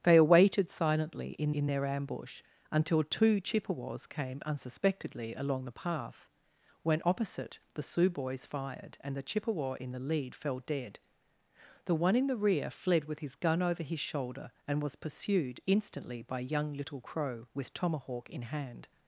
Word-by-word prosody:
They 170 -1 +10
awaited 175 +4 +9
silently 155 0 0
in 150 0 +1
in 145 -1 0
their 140 -1 +1
ambush 140 0 -4 0.3
until 155 0 +4
two 215 +5 +4
Chippewas 200 -3 -2
came 135 -1 -5
unsuspectedly 145 -3 -2
along 135 -1 -2
the 120 - -8
path. 170 +5 -5 0.5
When 160 0 +3
opposite, 185 +4 -1 0.2
the 150 - -4
Sioux 175 +5 +3
boys 130 -5 -5
fired 135 -2 -7
and 140 0 -5
the 135 - -3
Chippewa 165 - -1
in 125 -1 -8
the 125 - -6
lead 140 -1 -2
fell 135 -4 -3
dead. 135 -1 -5 0.9
The 170 - +3
one 180 +7 +4
in 265 +2 +4
the 260 - +1
rear 205 -8 +2
fled 170 -5 +2
with 155 -1 -6
his 140 -3 -7
gun 165 +3 +2
over 175 -2 0
his 160 +1 -4
shoulder 125 -4 -4 0.2
and 145 +1 +1
was 145 -1 -3
pursued 155 -4 -1
instantly 195 - 0
by 130 +2 -5
young 150 +3 -1
Little 140 -2 -7
Crow 125 -7 -4
with 135 -2 -6
tomahawk 135 -8 -3
in 120 - -7
hand. 135 -1 -7
150 Hz, 165 wpm, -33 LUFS, 135-170 Hz, 0.9 s, They